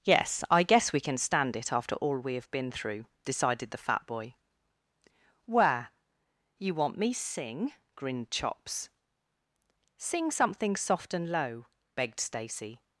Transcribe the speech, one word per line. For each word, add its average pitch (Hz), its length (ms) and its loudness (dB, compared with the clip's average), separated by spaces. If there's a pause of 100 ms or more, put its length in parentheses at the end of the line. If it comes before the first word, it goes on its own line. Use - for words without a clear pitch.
"Yes, - 460 2
I 175 140 8
guess 220 280 6
we 147 80 2
can 135 180 -2
stand 135 380 0
it 113 160 -6
after 120 240 0
all 143 220 -2
we 127 180 -4
have 123 140 -8
been 131 220 -4
through," 110 340 -6 (180)
decided 123 480 0
the - 60 -8
fat - 300 -2
boy. 113 280 -8 (1080)
"Where' 175 440 4 (680)
you 190 160 -2
want 151 240 0
me 233 160 0
sing?" 156 600 -6 (220)
grinned 127 360 -4
Chops. - 580 -4 (1080)
"Sing 330 340 -2
something 208 440 2
soft - 380 0
and 170 160 -2
low," 127 360 -4 (300)
begged 123 240 -4
Stacy. 113 640 -8 (180)